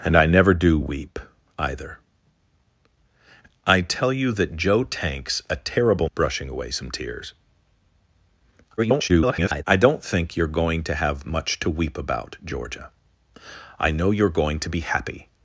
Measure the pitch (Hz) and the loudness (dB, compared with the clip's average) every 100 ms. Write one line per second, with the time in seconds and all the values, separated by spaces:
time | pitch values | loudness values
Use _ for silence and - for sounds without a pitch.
0 | 82 82 80 90 95 85 85 78 67 69 | 6 6 8 6 6 6 4 4 0 -6
1 | 71 - - _ _ - 71 67 73 - | -8 -14 -16 _ _ -6 -6 -6 -12 -16
2 | _ _ _ _ _ _ _ _ _ _ | _ _ _ _ _ _ _ _ _ _
3 | _ _ _ - _ _ - 95 87 - | _ _ _ -20 _ _ 2 2 2 -2
4 | 127 131 131 98 80 80 95 107 131 - | -2 0 -2 0 -2 0 2 2 0 -6
5 | 82 69 65 - - 85 - - 120 92 | -6 -6 -6 -8 -4 -6 -2 2 2 2
6 | 80 - 80 - 67 65 62 - 65 - | 0 0 -2 -2 -8 -8 -8 -10 -10 -10
7 | 62 - - _ _ _ _ _ _ _ | -10 -10 -14 _ _ _ _ _ _ _
8 | _ _ _ _ _ _ _ - 113 143 | _ _ _ _ _ _ _ -2 2 2
9 | - 87 78 - 87 76 82 98 120 156 | 4 4 4 2 -2 -2 0 4 4 2
10 | - 92 82 - 80 82 82 82 80 73 | -2 -2 -2 -2 -2 0 0 0 -4 -2
11 | 76 71 71 80 - - - 80 78 - | -2 -4 -4 -6 -4 -4 -4 -2 -4 -4
12 | 71 60 - - 82 69 58 - - _ | -6 -6 -8 -16 -10 -10 -10 -12 -16 _
13 | _ _ _ - - - - - 78 78 | _ _ _ -20 -20 -20 -20 -4 -2 2
14 | 92 104 101 80 76 76 82 85 - 76 | 0 2 2 2 0 -2 -4 -6 -4 -4
15 | - - - _ | -6 -14 -20 _